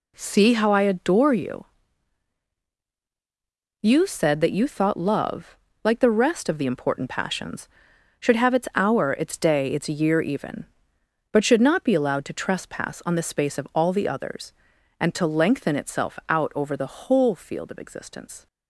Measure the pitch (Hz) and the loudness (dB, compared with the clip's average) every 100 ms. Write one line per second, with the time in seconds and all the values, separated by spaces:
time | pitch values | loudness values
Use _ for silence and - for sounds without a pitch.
0 | _ - - 214 214 226 214 202 202 185 | _ -14 -2 4 6 4 4 4 2 0
1 | - 190 294 226 - 50 - _ _ _ | 2 4 4 2 -2 -10 -14 _ _ _
2 | _ _ _ _ _ _ _ _ _ _ | _ _ _ _ _ _ _ _ _ _
3 | _ _ _ _ _ _ _ _ 208 277 | _ _ _ _ _ _ _ _ 2 4
4 | 381 - 156 151 160 185 269 - 196 - | 2 0 0 2 0 0 -2 0 0 0
5 | 175 202 - - - _ _ _ 214 233 | 0 0 -2 -6 -14 _ _ _ -2 4
6 | 247 214 262 349 - 151 131 127 - - | 4 4 2 0 -6 -4 -4 -2 -4 -2
7 | 127 - - - - - - _ _ _ | -4 -6 -6 -6 -8 -12 -16 _ _ _
8 | _ _ - 226 254 254 - - 196 226 | _ _ 2 4 2 0 -2 0 2 2
9 | 139 - 160 - 165 147 135 147 - 151 | 0 -2 -6 0 0 2 0 -4 -6 -2
10 | 156 160 - 139 - - - _ _ _ | 2 2 0 -6 -8 -14 -16 _ _ _
11 | _ _ _ 214 - 226 254 359 - 170 | _ _ _ -2 2 2 4 2 0 0
12 | 143 139 - - - 185 - - - - | 0 -4 -6 -8 -4 -6 -6 -10 -10 -8
13 | 180 170 160 - 143 - 131 160 170 190 | -4 -2 -2 -2 -2 -4 -4 0 2 2
14 | - 135 - - - _ _ _ _ _ | -2 -4 -8 -10 -14 _ _ _ _ _
15 | 170 - 165 156 165 269 - 143 - - | -2 0 0 2 2 2 0 -2 -4 -4
16 | 98 - - 160 143 139 143 139 135 - | -4 -6 -4 -2 -2 -4 -4 -4 -6 -10
17 | - 262 254 170 - 76 82 - - - | 0 2 2 0 -8 -10 -10 -14 -14 -16
18 | - - - - _ _ | -14 -18 -18 -20 _ _